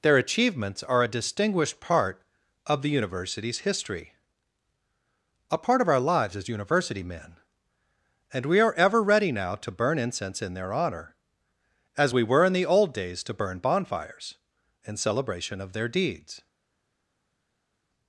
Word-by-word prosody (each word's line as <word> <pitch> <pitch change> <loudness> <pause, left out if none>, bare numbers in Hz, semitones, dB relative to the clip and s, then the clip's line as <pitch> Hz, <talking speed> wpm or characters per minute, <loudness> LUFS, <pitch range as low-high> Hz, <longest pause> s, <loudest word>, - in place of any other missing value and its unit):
Their 150 -3 +7
achievements 125 - +1
are 125 -1 +3
a 120 - +3
distinguished 155 - -1
part 95 - 0 0.4
of 150 -2 0
the 145 - -1
university's 105 -2 -3
history 200 0 -4 1.4
a - - +2
part 250 +1 +3
of - - 0
our 130 - +5
lives 165 -5 +1
as 100 - -9
university 120 - -1
men 85 -2 -14 0.9
and 130 0 -5
we 180 +7 +5
are 225 -1 +5
ever 195 +7 +5
ready 205 -3 +4
now 95 -6 -4
to - - -10
burn 120 - 0
incense 115 -6 -4
in 90 - -7
their 95 +1 -8
honor, - - -4 0.8
as 145 -3 +3
we 125 -1 +3
were 130 +9 +5
in 185 - +5
the 185 0 +1
old 190 -1 +4
days 90 -4 -6
to - - -8
burn 95 -3 -5
bonfires, 90 - -3 0.5
in 105 0 -10
celebration 105 -6 -3
of 95 -1 -12
their 110 +4 -3
deeds. 180 +8 -3
125 Hz, 150 wpm, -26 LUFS, -, 1.4 s, Their